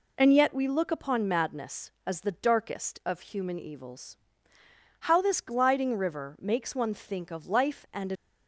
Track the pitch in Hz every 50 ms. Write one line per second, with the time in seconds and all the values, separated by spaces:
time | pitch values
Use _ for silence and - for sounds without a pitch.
0 | _ _ _ - 269 277 277 285 294 285 - 269 269 269 269 302 330 - 330 -
1 | - 277 254 233 214 196 180 170 160 156 151 147 135 123 - - - - _ _
2 | _ - 185 - - 208 175 _ - 233 233 226 220 - - - - - - -
3 | _ 190 180 - - - - 202 185 180 175 175 - 156 151 127 131 123 123 131
4 | - - - _ _ _ _ _ _ _ _ _ _ _ _ _ _ _ _ _
5 | - - 330 359 370 403 381 - _ - 240 247 254 262 269 262 269 262 240 196
6 | 190 180 147 147 139 139 151 _ - 196 220 262 233 - - 262 233 220 208 -
7 | - - 202 185 170 - 170 160 151 156 190 240 269 294 285 - - _ - 202
8 | 196 190 190 - _ _ _ _ _